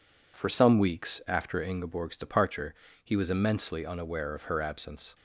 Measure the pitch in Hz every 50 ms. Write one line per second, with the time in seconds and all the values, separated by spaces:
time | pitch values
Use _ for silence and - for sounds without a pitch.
0 | _ _ _ _ _ _ - - - 95 - - 127 120 120 104 101 92 82 82
1 | - - - - - - 90 85 - - - 90 78 90 92 90 87 82 82 85
2 | 85 82 - - - - - 110 101 90 - - 76 78 - - - - - _
3 | _ - 110 101 95 87 92 92 101 110 110 98 - - 85 80 80 80 87 87
4 | 85 80 82 80 76 73 76 76 - - 85 78 78 76 76 - - 76 76 76
5 | - - - _